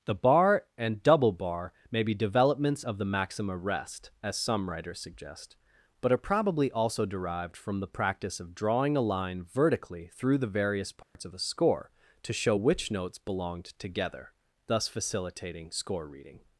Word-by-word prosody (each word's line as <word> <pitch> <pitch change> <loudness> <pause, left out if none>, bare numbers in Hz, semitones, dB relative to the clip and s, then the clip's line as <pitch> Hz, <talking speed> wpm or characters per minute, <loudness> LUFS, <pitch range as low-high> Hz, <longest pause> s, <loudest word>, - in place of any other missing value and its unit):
The 110 - 0
bar 175 - +7 0.2
and 110 -3 -2
double 140 -8 +8
bar 90 -1 -6 0.2
may 115 -2 +2
be 110 0 0
developments 140 +7 +3
of 115 -4 -6
the 105 - -2
maxima 95 0 -2
rest 95 +3 -5
(as - - -3
some 100 -5 0
writers 80 -1 -8
suggest) - - -14 0.4
but 125 - +3
are 125 - +3
probably 195 - +2
also 110 -1 0
derived 90 -3 -6
from 100 -2 -5
the 95 - -8
practice 95 0 -2
of 90 0 -14
drawing 125 +9 +2
a - - +4
line 95 -4 -2
vertically 90 - 0
through 135 +2 +2
the 130 - -1
various 100 -1 -1
parts - - -17
of - - -14
a - - -16
score - - +1 0.3
to - - -5
show - - +2
which 115 - +2
notes 90 -4 -5
belonged 90 -2 -6
together, 100 -4 -6 0.3
thus - - +2
facilitating 85 -2 -5
score - - -4
reading. 70 -1 -18
100 Hz, 165 wpm, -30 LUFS, 90-125 Hz, 0.4 s, double